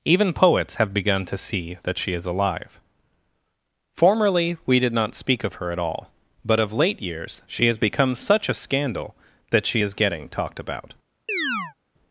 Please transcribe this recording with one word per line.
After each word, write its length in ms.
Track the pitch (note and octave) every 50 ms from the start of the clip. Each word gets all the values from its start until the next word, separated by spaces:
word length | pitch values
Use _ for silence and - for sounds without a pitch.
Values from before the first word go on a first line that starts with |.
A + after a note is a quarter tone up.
| _
Even 300 | C#3+ E3+ F3+ G#3 F#3+ D3+
poets 420 | - F#3+ F3+ C3+ F#2 E2 - -
have 200 | - A2+ G2 G2
begun 300 | G2+ F#2 G2+ G2 F#2+ F#2+
to 120 | - -
see 400 | F#2+ - - - F#2 E2+ E2+ F2 - -
that 140 | F#2 F#2
she 160 | - - - F2+
is 120 | F2 F2+
alive. 540 | F2+ F2 F#2+ G2+ G2 E2 - - - - - _ _ _ _ _ _ _ _ _ _ _ _ _ _ _ _ _ _ _ _ _ _ _
Formerly 640 | - E3 F#3 G#3+ A3+ G#3+ G3+ F#3 F3 E3+ E3+ F3 - _
we 140 | - B2+ B2+
did 140 | B2 B2 A#2
not 200 | A#2 A2 - -
speak 300 | - - - C3 A#2 -
of 120 | G2 -
her 160 | - F#2 F2
at 60 | F2
all, 320 | F2 F2 E2 D#2+ - - - _ _ _ _ _ _ _
but 160 | A2 A2 A2
of 140 | A2 G2+ G#2
late 280 | A#2+ D#3 G3 G#3 -
years 420 | - F2 E2 D#2+ E2+ - - - _
she 200 | _ - - A#2+
has 100 | A#2 A#2
become 380 | G#2+ A2+ G#2 - - C#3 C3 B2
such 340 | - - - G3+ A3 - -
a 60 | B2
scandal 640 | - - - C#3 C3+ D3 C3 F#2+ D#2+ C#2+ - _ _ _ _ _ _ _ _
that 160 | - G#2+ -
she 160 | - - A2+
is 140 | G#2 G2+ G2
getting 340 | - G#2+ G2 F2 D#2 D2 -
talked 300 | - - F2 D#2 - -
about. 340 | D#2 - C#2+ - - - - _ _ _ _ _ _ - G4+ F#4 D#4 C4+ - C6+ C6 A#5 G#5+ _ _ _ _ _ _ _